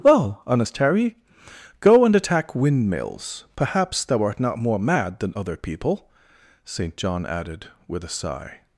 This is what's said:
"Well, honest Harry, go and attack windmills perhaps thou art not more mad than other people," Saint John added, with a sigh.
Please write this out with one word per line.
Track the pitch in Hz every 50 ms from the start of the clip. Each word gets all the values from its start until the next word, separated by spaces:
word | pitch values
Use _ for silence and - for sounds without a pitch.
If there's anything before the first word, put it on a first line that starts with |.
| -
"Well, | 277 302 254 139 101 104 - _
honest | - 123 120 113 - -
Harry, | - 139 139 170 214 240 233 - _ _ _ _ _ - - - - - - - _
go | - 196 226 247 247
and | 226 208
attack | 196 - - 180 160 156 - -
windmills | 123 135 147 143 131 113 101 90 69 58 50 50 - - - - - - _ _
perhaps | - 147 - - 196 185 - - - -
thou | - 135 110 104
art | 104 104 -
not | 123 123 78
more | - 113 117 110 98
mad | 101 131 180 151 98 90 90 -
than | 110 95 87
other | 104 95 87 82
people," | - - - 80 - - 139 196 - _ _ _ _ _ _ _ _ _ _ _ _ _
Saint | - - - 92 82 -
John | - - 95 90 87 85
added, | - 82 87 82 82 78 - - - - _ _ -
with | 85 87 80
a | -
sigh. | - - - 82 69 67 - 60 - - _ _ _